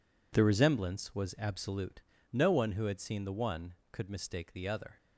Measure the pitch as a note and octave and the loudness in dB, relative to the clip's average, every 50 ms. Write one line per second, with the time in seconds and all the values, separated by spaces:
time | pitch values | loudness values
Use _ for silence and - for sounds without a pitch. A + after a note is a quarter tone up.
0 | _ _ _ _ _ _ - A2 G#2+ G#2+ G#2 G2+ C3+ D#3 D3+ G#2+ F#2+ F2+ F#2+ G2+ | _ _ _ _ _ _ 4 6 6 6 6 6 6 4 4 2 0 -4 -4 -6
1 | - - - G2+ G2 F#2 - - G#2+ G#2 F#2+ - - - G2 G2 F#2+ - - - | -8 -8 -4 -4 -4 -4 -4 -4 -4 -4 -4 -4 -6 -4 -4 -4 -4 -6 -8 -16
2 | _ _ _ _ _ _ - A#2 D3+ G3 F#3 C#3 A2+ A2 F#2+ G#2 A2 G#2 G2 - | _ _ _ _ _ _ 0 2 4 4 4 4 2 2 0 -2 -2 -2 -2 -4
3 | - - A2+ G2+ G2 G2 G2 G#2 A#2+ A2+ E2+ E2+ E2+ F2+ F2+ _ _ _ - - | -6 -6 -6 -4 -4 -4 -4 -2 -2 -2 -2 -4 -6 -10 -14 _ _ _ -10 -10
4 | G#2+ F#2 G2+ G2 - - - F2 E2+ - _ F2+ F2+ F#2+ G#2+ G2+ - - - _ | -8 -6 -6 -8 -8 -6 -8 -8 -8 -8 _ -6 -4 -4 -4 -4 -6 -14 -18 _
5 | _ _ _ | _ _ _